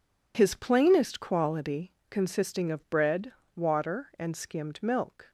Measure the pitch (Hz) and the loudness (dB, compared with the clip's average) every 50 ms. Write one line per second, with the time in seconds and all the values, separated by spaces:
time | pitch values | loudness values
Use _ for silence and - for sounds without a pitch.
0 | _ _ _ _ _ _ _ - 208 190 - - - - 247 247 277 349 381 330 | _ _ _ _ _ _ _ 4 4 4 4 -6 -2 2 4 4 6 6 6 6
1 | 247 - - - - - 190 170 160 151 160 160 143 156 143 147 175 - _ _ | 4 0 -6 -14 -6 -2 0 0 0 0 -2 -4 -4 -4 -6 -6 -8 -12 _ _
2 | _ _ - 208 190 180 - - 190 - - 190 175 160 160 151 _ _ - 156 | _ _ -2 -2 -2 0 0 -2 -4 -2 -2 -4 -4 -2 -4 -6 _ _ 0 2
3 | 151 147 156 180 214 254 - _ _ _ _ 175 170 160 156 151 151 160 175 247 | 2 2 2 -2 -4 -8 -16 _ _ _ _ -4 -2 0 0 0 -2 -2 -6 -6
4 | 285 _ _ - 170 170 160 - - _ - 165 151 151 147 - - 220 247 247 | -8 _ _ -8 -8 -6 -6 -8 -10 _ -8 -8 -8 -8 -10 -6 -4 -2 -2 -2
5 | - - _ - - _ | -2 -4 _ -20 -20 _